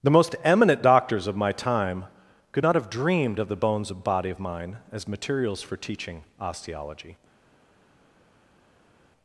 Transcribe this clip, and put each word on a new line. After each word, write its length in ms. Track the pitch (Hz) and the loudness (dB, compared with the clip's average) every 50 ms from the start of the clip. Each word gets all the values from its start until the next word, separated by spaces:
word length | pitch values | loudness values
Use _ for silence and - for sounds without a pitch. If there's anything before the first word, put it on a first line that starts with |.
| - | 4
The 80 | 139 | 6
most 240 | 147 165 160 - - - - | 6 6 6 4 -2 0 2
eminent 380 | 156 175 214 233 180 143 120 | 4 6 6 6 4 4 4
doctors 460 | - 127 127 127 - - 117 101 87 | 6 6 6 6 6 2 -4 -2 -2
of 80 | 104 95 | -4 -2
my 160 | 104 107 101 | 0 0 0
time 540 | 101 - - 123 120 110 101 92 92 92 92 - _ _ _ _ _ _ _ _ | -2 -2 -2 -2 0 0 0 -2 -4 -6 -10 -14 _ _ _ _ _ _ _ _
could 140 | - 139 | -4 0
not 120 | 135 160 175 | 2 2 2
have 140 | 165 120 101 | 2 -2 -4
dreamed 500 | 107 120 139 170 185 170 139 117 101 104 | -6 -2 0 0 2 2 0 0 -2 -2
of 100 | 110 92 | -4 -4
the 80 | 104 | -2
bones 340 | 90 - 110 107 107 104 - | 0 0 0 0 0 -2 -6
of 120 | 95 92 | -10 -6
body 280 | 92 104 95 92 90 92 | -2 0 0 0 0 -4
of 80 | 90 92 | -6 -6
mine 380 | 95 92 85 85 85 90 98 113 - - | -8 -8 -6 -8 -10 -10 -12 -16 -16 -12
as 160 | - 107 - | -12 -10 -8
materials 540 | 107 104 - - - 139 135 127 107 98 - | -8 -8 -6 -4 -4 -2 0 0 -2 -2 -6
for 160 | - - 98 | -8 -10 -10
teaching 460 | - - - 107 - - - 85 80 78 _ _ _ | -10 -8 -10 -10 -10 -10 -12 -12 -14 -16 _ _ _
osteology. 800 | 101 90 85 - - - 80 76 73 73 76 - - 82 85 _ _ _ _ _ _ _ _ _ _ _ _ _ _ _ _ _ _ _ _ _ _ _ _ _ _ _ _ _ _ _ _ _ _ _ _ _ _ _ _ _ | -8 -8 -8 -10 -12 -12 -10 -10 -10 -12 -12 -14 -18 -20 -20 _ _ _ _ _ _ _ _ _ _ _ _ _ _ _ _ _ _ _ _ _ _ _ _ _ _ _ _ _ _ _ _ _ _ _ _ _ _ _ _ _